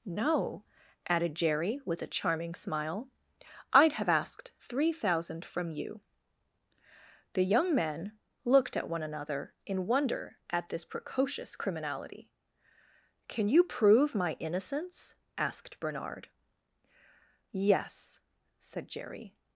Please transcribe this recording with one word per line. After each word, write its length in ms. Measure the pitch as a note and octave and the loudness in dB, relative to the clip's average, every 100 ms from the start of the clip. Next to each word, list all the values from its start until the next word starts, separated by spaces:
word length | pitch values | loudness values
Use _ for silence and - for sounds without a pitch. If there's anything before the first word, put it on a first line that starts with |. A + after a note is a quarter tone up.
No," 600 | G#3 E3 C4 D4+ F#3+ F#3+ _ _ - _ - | -6 -2 0 2 0 -6 _ _ -20 _ -2
added 280 | E3+ E3+ | 0 0
Jerry, 440 | D3 D#3+ D3+ F3 C#4 | 0 0 2 -2 -4
with 160 | G3+ E3+ | -4 -4
a 60 | D#3+ | -4
charming 480 | - F#3 D#3+ E3+ | -2 -2 -2 -4
smile, 540 | E3+ - D#3 D#3 F#3 C4 _ _ _ - - - | -6 -4 -4 -4 -6 -8 _ _ _ -20 -20 4
"I'd 200 | C4+ D#4 | 6 6
have 160 | - G3 | 4 2
asked 440 | D#3 D#3 - - _ | 2 0 -10 -16 _
three 320 | - B3 D#4+ | -6 0 0
thousand 540 | D#4 G3+ E3 E3+ E3 | 0 0 0 0 -8
from 260 | - - E3+ | -6 -4 -4
you." 300 | D3+ - - _ _ _ _ _ _ _ _ _ - - - _ | -4 -6 -10 _ _ _ _ _ _ _ _ _ -20 -20 -20 _
The 100 | - | 0
young 300 | F#3 A3 F#4 | 4 4 4
men 420 | C4+ D#3+ D3+ G3 - _ _ | 2 0 -4 -8 -12 _ _
looked 320 | A#3+ C4+ C4 | 4 4 4
at 140 | - - | -4 -4
one 140 | E3 | -4
another 500 | D#3 D3+ D3 C#3 D3 _ | -4 -6 -4 -4 -6 _
in 220 | - F#3+ F#3 | -6 -4 0
wonder 520 | B3+ C#4+ - - - - | 0 0 -2 -6 -16 -4
at 200 | F3 F3 | -4 -4
this 160 | E3+ | -8
precocious 720 | - - - - C#4 - - | -6 -10 -4 0 0 -2 -8
criminality. 760 | - - E3 D3+ C#3 - - - _ _ _ _ _ _ _ _ _ - | -4 -4 -4 -6 -6 -8 -14 -18 _ _ _ _ _ _ _ _ _ -10
"Can 200 | - G3+ | -2 4
you 160 | D4 | 6
prove 520 | F4+ - G#3 A3+ D4 | 4 4 8 8 6
my 180 | G3+ F3 - | 2 -2 -2
innocence?" 760 | D#3+ F3+ - C#4+ F4+ - - - _ - | -4 -2 -2 -4 -4 -8 -8 -12 _ -4
asked 420 | D3 - - - | -4 -4 -10 -8
Bernard. 500 | D#3 D3 - - - _ _ _ _ _ _ _ - _ _ _ _ | -6 -6 -8 -10 -14 _ _ _ _ _ _ _ -20 _ _ _ _
"Yes," 680 | F#3+ G3 F3 - - - - _ _ _ _ | 0 4 4 2 -6 -6 -10 _ _ _ _
said 280 | - F3+ - | -10 -10 -8
Jerry. 480 | - - - G3 _ _ | -10 -10 -10 -12 _ _